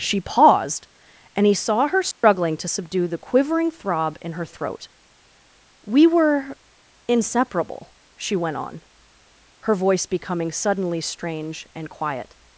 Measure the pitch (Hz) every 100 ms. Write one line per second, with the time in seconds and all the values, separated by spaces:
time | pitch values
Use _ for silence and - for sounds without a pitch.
0 | - 202 - - 294 135 104 - - _
1 | _ - - - 208 196 - 214 285 381
2 | 359 - 226 185 170 160 170 - 175 185
3 | 175 170 - 254 285 320 330 - 196 165
4 | 160 156 170 165 165 - 139 - - _
5 | _ _ _ _ _ _ _ _ - 247
6 | 330 339 311 285 269 269 _ _ _ _
7 | - 240 208 233 262 180 160 - - _
8 | _ _ - 190 165 135 - 165 _ _
9 | _ _ _ _ _ _ - 202 190 190
10 | - 180 - 175 165 - 214 196 180 170
11 | - - 175 160 156 160 - 160 160 -
12 | 151 131 - - _